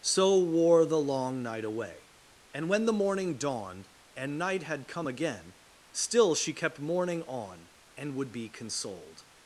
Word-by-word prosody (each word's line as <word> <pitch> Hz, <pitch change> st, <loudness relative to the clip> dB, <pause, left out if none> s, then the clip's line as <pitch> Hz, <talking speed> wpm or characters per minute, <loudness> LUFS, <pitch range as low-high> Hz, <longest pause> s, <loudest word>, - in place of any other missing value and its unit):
So 190 Hz, 0 st, +6 dB
wore 165 Hz, -1 st, +6 dB
the 160 Hz, 0 st, +2 dB
long 130 Hz, -3 st, -1 dB
night 115 Hz, -2 st, -6 dB
away; 110 Hz, +2 st, -8 dB, 0.4 s
and 160 Hz, +4 st, -4 dB
when 205 Hz, +3 st, +3 dB
the 230 Hz, -, +4 dB
morning 195 Hz, -, 0 dB
dawned, 100 Hz, -9 st, -5 dB, 0.3 s
and 135 Hz, +3 st, -5 dB
night 190 Hz, +2 st, -1 dB
had 150 Hz, -4 st, -7 dB
come 170 Hz, -4 st, -5 dB
again, 125 Hz, -, -5 dB, 0.4 s
still 225 Hz, -9 st, +4 dB
she 160 Hz, -, +1 dB
kept 160 Hz, -2 st, -3 dB
mourning 170 Hz, +2 st, -1 dB
on, 100 Hz, -, -11 dB, 0.3 s
and 140 Hz, +1 st, -8 dB
would 135 Hz, -2 st, -5 dB
be 115 Hz, -2 st, -8 dB
consoled. 110 Hz, -1 st, -8 dB
145 Hz, 160 wpm, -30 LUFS, 125-170 Hz, 0.4 s, So